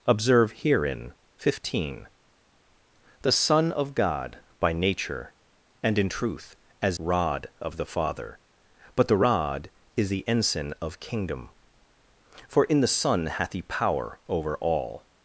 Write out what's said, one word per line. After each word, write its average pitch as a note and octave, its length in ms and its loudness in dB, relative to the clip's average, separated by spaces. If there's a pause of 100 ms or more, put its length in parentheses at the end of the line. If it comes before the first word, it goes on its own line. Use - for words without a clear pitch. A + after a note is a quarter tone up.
Observe A2+ 460 6
herein C#2+ 600 0 (220)
fifteen C#2+ 720 -4 (1120)
the C#3 100 4
Son D#3+ 400 4
of C#3 220 -4
God D#2 440 -2 (220)
by E2+ 140 2
Nature E2 580 -2 (520)
and G#2+ 160 2
in G2 100 2
truth, - 460 -6 (260)
as F#2 180 0
Rod E2 480 0 (120)
of D#2+ 160 -8
the D#2+ 100 -4
Father D2 520 -4 (580)
(but B2+ 120 2
the G#2 100 4
Rod D#2+ 540 2 (260)
is G2+ 120 0
the F#2+ 180 -2
ensign F#2+ 520 0
of D#2+ 200 -8
Kingdom), D2+ 500 -6 (1000)
for - 180 4
in D3 160 4
the A#2+ 60 4
Son F#2+ 380 2
hath E2+ 280 -4
He F2+ 100 -6
power D2+ 560 -2 (100)
over D#2+ 280 -2
all. C2 460 -2 (200)